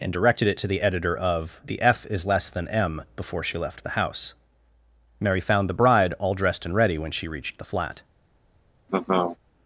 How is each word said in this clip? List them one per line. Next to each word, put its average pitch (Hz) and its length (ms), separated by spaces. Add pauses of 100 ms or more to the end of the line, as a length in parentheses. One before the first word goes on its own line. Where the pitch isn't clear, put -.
and 92 100
directed 107 360
it 98 100
to - 100
the 92 140
editor 90 340
of 85 480
The - 180
F 120 260
is 92 180
less 98 240
than 87 180
m 85 360 (120)
before 90 280
she - 140
left 82 260
the - 80
house. - 420 (880)
Mary 95 220
found 101 280
the 90 60
bride 110 380
all 95 200
dressed 92 320
and 87 80
ready 101 240
when 78 140
she - 160
reached 76 320
the - 60
flat. 85 360 (1600)